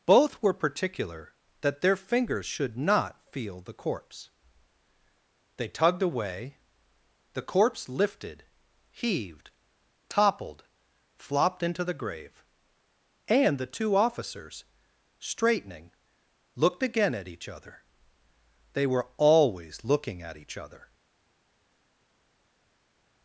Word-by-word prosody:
Both 295 0 +7
were 200 -4 +4
particular 150 - -4 0.3
that 145 0 -1
their 190 +2 +5
fingers 235 +6 -1
should 130 -7 -3
not 180 - +1
feel 105 -9 -8
the - - -14
corpse. - - -7 1.3
They - - -3
tugged 170 +3 +2
away; 120 - -3 0.8
the - - -5
corpse 225 +5 +2
lifted, 195 +11 -3 0.4
heaved, 110 - -4 0.6
toppled, - - +2 0.5
flopped 180 +6 0
into 170 +1 -1
the 180 0 -4
grave, - - -9 0.8
and 205 - +4
the 130 - -6
two 215 -3 0
officers, 235 +4 -1 0.5
straightening, 95 - -1 0.6
looked 175 - +2
again 225 -5 +2
at 95 -3 -7
each 85 -1 -12
other - - -16 0.9
they 140 - +1
were 125 -2 0
always 135 - +5
looking 120 -9 -1
at 80 -2 -11
each 75 - -12
other. - - -14
150 Hz, 105 wpm, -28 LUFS, -, 1.3 s, Both